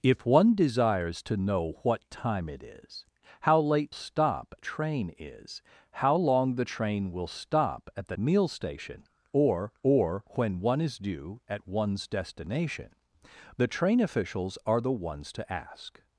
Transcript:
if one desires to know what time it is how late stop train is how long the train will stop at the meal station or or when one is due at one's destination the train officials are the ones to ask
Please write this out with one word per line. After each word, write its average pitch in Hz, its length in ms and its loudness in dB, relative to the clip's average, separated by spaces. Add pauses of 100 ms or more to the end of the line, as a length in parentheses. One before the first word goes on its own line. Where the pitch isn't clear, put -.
if 131 220 2
one 185 300 6
desires 110 680 2
to 110 140 -2
know 95 360 0 (100)
what 117 260 0
time 95 400 -4
it 69 140 -12
is - 420 -18 (360)
how 160 180 4
late 151 320 0
stop - 640 -4
train 147 640 -4
is 65 420 -14 (300)
how 139 240 2
long 131 400 4
the 123 100 0
train 101 480 -2
will 87 140 -4
stop - 680 -2
at - 120 -10
the 85 100 -6
meal 165 320 2
station - 580 -10 (260)
or 107 400 2 (100)
or 98 480 2
when 101 320 0
one 127 200 2
is 160 160 -2
due 95 500 -8
at 104 200 -8
one's 101 400 -2
destination 104 840 -6 (640)
the 123 100 4
train 214 340 2
officials 95 640 -2
are 113 160 2
the 127 100 -2
ones 80 420 -6
to - 200 -8
ask - 480 -12 (180)